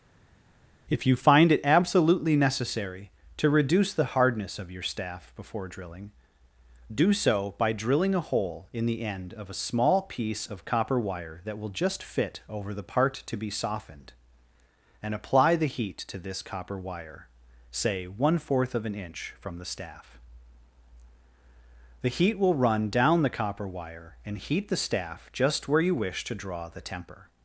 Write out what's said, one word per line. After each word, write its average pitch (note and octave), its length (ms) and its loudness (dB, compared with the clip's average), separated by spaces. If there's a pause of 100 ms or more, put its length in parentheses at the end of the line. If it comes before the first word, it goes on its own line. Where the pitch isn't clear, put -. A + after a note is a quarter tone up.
(880)
If - 160 0
you B2+ 100 8
find D#3 360 8
it D3+ 120 6
absolutely E3 680 4
necessary G#2+ 760 0 (260)
to D3+ 140 2
reduce D3+ 420 4
the C#3 200 0
hardness B2 460 2
of F#2 140 -10
your F#2 100 -10
staff F2+ 540 -8
before G2 320 -8
drilling, F2+ 440 -12 (840)
do E3+ 180 6
so G2+ 460 2
by A2 140 2
drilling C#3 420 0
a F#3 60 2
hole F#2 520 -2
in A2+ 140 -2
the A#2 180 -2
end F#2+ 300 -6
of G2+ 160 -10
a - 140 -6
small C#3+ 380 2
piece A2 440 -4
of - 180 -12
copper A#2+ 360 0
wire F2 440 -6
that G#2+ 140 -6
will G#2 120 -6
just F3+ 340 -4
fit - 440 -4
over G#2 240 -8
the G2 120 -8
part - 420 0
to - 100 -6
be G#2 140 -6
softened, G#2 640 -8 (880)
and G#2+ 100 -4
apply C3+ 440 4
the D#3+ 100 0
heat A2 400 -4
to G2 140 -10
this F#2 240 -8
copper G2 340 -8
wire, F2 480 -10 (460)
say G2 320 0
one B2 340 2
fourth B2+ 380 0
of A2 100 -2
an G#2 80 -4
inch F2+ 460 -10
from F2 180 -10
the F2 80 -10
staff. - 540 -12 (1800)
The B2+ 80 2
heat F#3+ 280 2
will F#3 160 4
run A2 360 2
down C#3+ 340 4
the C3 60 2
copper G#2 360 -4
wire E2 480 -12 (100)
and G#2 140 -6
heat F#3+ 320 -4
the F#3 60 0
staff E2+ 560 -4
just - 360 0
where D3 120 4
you F3+ 160 2
wish F#2+ 300 -4
to A#2 100 -6
draw F2 320 -8
the - 140 -12
temper. - 440 -12 (180)